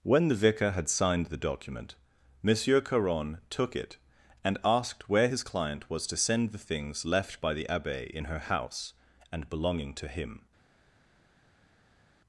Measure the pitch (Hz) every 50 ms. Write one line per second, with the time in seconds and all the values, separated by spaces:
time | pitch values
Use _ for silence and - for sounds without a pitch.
0 | _ 98 120 156 170 160 127 98 104 110 107 - 104 101 92 92 78 - - -
1 | 98 92 87 87 82 - 82 71 80 78 67 - - - 67 58 55 - - _
2 | _ _ _ _ _ - - _ - 104 110 107 - 131 135 135 135 - 131 120
3 | 101 90 85 78 76 76 78 85 - _ - - 127 123 - 64 - - - _
4 | _ _ _ _ _ _ - - - 95 98 - - 104 113 123 120 - - _
5 | - - 101 104 120 123 131 120 - - - 92 80 76 73 73 - _ - -
6 | - - 87 85 - - 113 117 117 107 107 98 - - 82 76 73 73 73 -
7 | - 82 87 95 98 - - - - 80 78 76 - - 85 87 71 80 69 65
8 | 60 - - 78 73 71 80 78 - - 98 76 60 - - - - - - _
9 | _ _ _ _ - _ - 82 73 - 80 78 80 87 90 85 73 69 67 -
10 | - 73 71 85 73 60 - - _ _ _ _ _ _ _ _ _ _ _ _
11 | _ _ _ _ _ _ _ _ _ _ _ _ _ _ _ _ _ _ _ _
12 | _ _ _ _ _